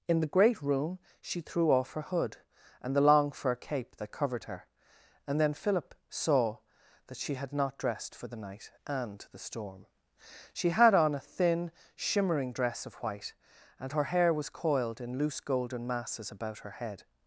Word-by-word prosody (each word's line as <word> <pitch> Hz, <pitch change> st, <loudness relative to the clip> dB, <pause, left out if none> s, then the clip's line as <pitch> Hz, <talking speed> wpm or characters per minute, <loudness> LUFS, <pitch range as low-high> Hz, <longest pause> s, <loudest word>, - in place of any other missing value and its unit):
In 170 Hz, -1 st, +4 dB
the 160 Hz, -, +1 dB
great 200 Hz, +6 st, +5 dB
room 145 Hz, +6 st, 0 dB, 0.2 s
she 175 Hz, -, -4 dB
threw 165 Hz, 0 st, +1 dB
off 130 Hz, -2 st, +4 dB
her 155 Hz, -, -4 dB
hood 175 Hz, +3 st, -2 dB, 0.4 s
and 130 Hz, +2 st, -3 dB
the 140 Hz, +1 st, +6 dB
long 150 Hz, -1 st, +7 dB
fur 125 Hz, -3 st, -1 dB
cape 125 Hz, 0 st, -6 dB
that 105 Hz, 0 st, -8 dB
covered 125 Hz, -6 st, -2 dB
her, -, -, -10 dB, 0.6 s
and 145 Hz, +2 st, 0 dB
then 150 Hz, -1 st, +4 dB
Philip 185 Hz, +3 st, -1 dB, 0.2 s
saw 120 Hz, -8 st, +2 dB, 0.5 s
that 130 Hz, -, -11 dB
she 135 Hz, +3 st, -3 dB
had 140 Hz, +1 st, -7 dB
not 140 Hz, -1 st, 0 dB
dressed -, -, -3 dB
for -, -, -10 dB
the 120 Hz, -, -10 dB
night 100 Hz, -1 st, -11 dB
and 125 Hz, -8 st, -5 dB
the -, -, -15 dB
storm. 95 Hz, -4 st, -9 dB, 0.7 s
She 175 Hz, -, +1 dB
had 225 Hz, +4 st, +8 dB
on 155 Hz, -4 st, +6 dB
a 140 Hz, -, -3 dB
thin, 170 Hz, +1 st, 0 dB, 0.2 s
shimmering 165 Hz, -11 st, +1 dB
dress 120 Hz, -1 st, -2 dB
of -, -, -11 dB
white, 105 Hz, -4 st, -6 dB, 0.5 s
and 130 Hz, +1 st, -7 dB
her 150 Hz, -1 st, +2 dB
hair 175 Hz, +2 st, +4 dB
was 150 Hz, -1 st, -3 dB
coiled 130 Hz, -8 st, -1 dB
in 125 Hz, +1 st, -6 dB
loose 150 Hz, -1 st, -1 dB
golden 125 Hz, -2 st, -2 dB
masses 120 Hz, -3 st, -4 dB
about 110 Hz, +1 st, -7 dB
her 105 Hz, -, -11 dB
head. 105 Hz, -3 st, -8 dB
140 Hz, 185 wpm, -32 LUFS, 120-155 Hz, 0.7 s, had